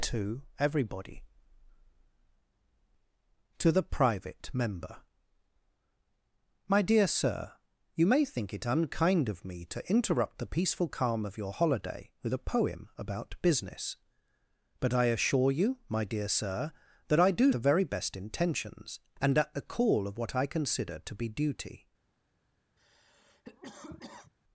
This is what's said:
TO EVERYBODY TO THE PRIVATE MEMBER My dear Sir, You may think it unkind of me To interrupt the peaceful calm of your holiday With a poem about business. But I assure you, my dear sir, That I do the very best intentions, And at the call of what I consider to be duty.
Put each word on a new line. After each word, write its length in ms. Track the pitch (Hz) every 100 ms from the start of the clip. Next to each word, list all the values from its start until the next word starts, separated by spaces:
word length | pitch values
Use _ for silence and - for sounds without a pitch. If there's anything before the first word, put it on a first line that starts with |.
TO 400 | - 120 101 123 - -
EVERYBODY 640 | 143 151 113 95 - - - _ _ - - - _ _ _ _ _ _ _ _ _ _ _ _ _ _ _ _ _ _
TO 120 | 165
THE 120 | 160
PRIVATE 680 | - - 127 101 - - -
MEMBER 520 | 127 117 92 78 - _ _ _ _ _ _ _ _ _ _ _ _ _ _ _ _ -
My 140 | 202
dear 240 | 185 220
Sir, 480 | 202 - 127 90 - - _ _ _
You 140 | - 175
may 180 | 269
think 260 | 285 - 104
it 140 | 98
unkind 640 | 120 139 160 - 170 185 117
of 160 | 95
me 180 | 92 87
To 220 | 87 - -
interrupt 500 | 226 - 139 110 -
the 80 | 107
peaceful 400 | - 185 - 170
calm 360 | - 123 113
of 140 | 104 107
your 160 | 98
holiday 580 | - 165 117 90 - - _
With 100 | 117
a 120 | -
poem 440 | - 247 131 - - -
about 380 | - 101 - -
business. 540 | - 139 95 - - - _ _ _ _ _ _ _ _
But 140 | 123
I 120 | 123
assure 460 | 120 117 - 131 131
you, 260 | 135 214 262 -
my 160 | 110
dear 240 | 107 107 104
sir, 460 | - 104 95 151 - _ _ _
That 100 | 151
I 100 | 190
do 240 | 180 277
the 140 | 135 127
very 200 | 165 185
best 320 | 95 - 95
intentions, 840 | 98 - 175 143 - - - - _ -
And 160 | 139 139
at 160 | 147
the 80 | 143
call 440 | - - 240 123 101
of 120 | 104
what 180 | 117 127
I 100 | 139
consider 540 | 160 147 - 92 80
to 160 | - 107
be 140 | 117
duty. 580 | 110 151 - - - _ _ _ _ _ _ _ _ _ _ _ _ _ _ _ _ - _ 381 - - - - - - _ _